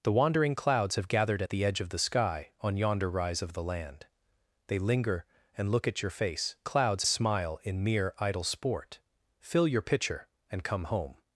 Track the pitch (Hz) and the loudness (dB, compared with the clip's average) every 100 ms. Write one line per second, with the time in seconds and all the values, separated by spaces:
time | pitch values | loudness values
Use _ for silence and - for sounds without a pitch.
0 | - 107 151 156 147 139 - 127 101 - | 4 4 4 4 2 2 2 2 2 -2
1 | 90 110 110 101 92 98 101 98 90 87 | 0 2 2 0 -2 2 2 0 -4 -4
2 | - 127 104 80 - _ 107 98 107 101 | 0 2 0 -2 -10 _ -2 2 2 2
3 | 92 90 87 85 87 87 85 87 73 71 | 0 0 -2 -2 -6 -6 -4 -4 -8 -14
4 | - _ _ _ _ _ - 98 98 123 | -20 _ _ _ _ _ -4 0 2 2
5 | 113 90 - _ _ - 101 117 - - | 0 -2 -6 _ _ -4 0 2 0 -2
6 | 98 - 104 80 - - - 143 123 98 | -6 -2 -2 -2 -6 -6 -2 0 2 0
7 | - - 113 101 85 78 104 95 101 110 | 0 0 2 0 -2 -6 -6 -2 0 2
8 | 95 - 101 95 85 - 135 90 - - | 0 -2 -2 -2 -4 -4 -2 -4 -6 -20
9 | _ _ _ _ - 170 170 120 - 139 | _ _ _ _ -2 2 4 2 0 0
10 | - - - _ _ 95 - 98 85 110 | 0 -6 -10 _ _ -6 -2 -4 -2 -4
11 | 71 64 _ | -4 -12 _